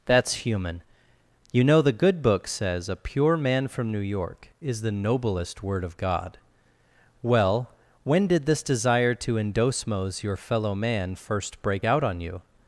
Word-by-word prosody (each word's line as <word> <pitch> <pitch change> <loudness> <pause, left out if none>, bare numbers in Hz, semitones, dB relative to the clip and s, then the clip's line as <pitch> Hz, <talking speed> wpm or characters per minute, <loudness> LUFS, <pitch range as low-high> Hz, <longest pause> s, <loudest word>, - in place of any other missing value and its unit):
That's 125 0 +5
human. 90 -7 -4 0.7
You 125 0 +5
know 155 +4 +8
the 145 -2 +4
good 180 +2 +3
book 105 -8 +2
says 90 -3 -3
a 95 - -3
pure 150 - +1
man 130 -2 +1
from 120 -4 -4
New 105 - -3
York 100 -1 -6
is 120 -4 -4
the 110 0 -2
noblest 105 -3 -2
word 95 -2 -3
of 90 -1 -9
God." 90 -3 -3 0.8
"Well, 115 0 +2 0.3
when 175 +9 +3
did 170 -6 +2
this 155 -1 +2
desire 120 -3 +3
to 120 +1 -3
endosmose 105 -4 -1
your 100 -3 -3
fellow 110 -2 -2
man 100 -4 -2
first 100 +3 -6
break 100 -2 -2
out 145 +1 +3
on 95 -10 -1
you?" 90 +1 -9
110 Hz, 165 wpm, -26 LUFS, 95-130 Hz, 0.8 s, know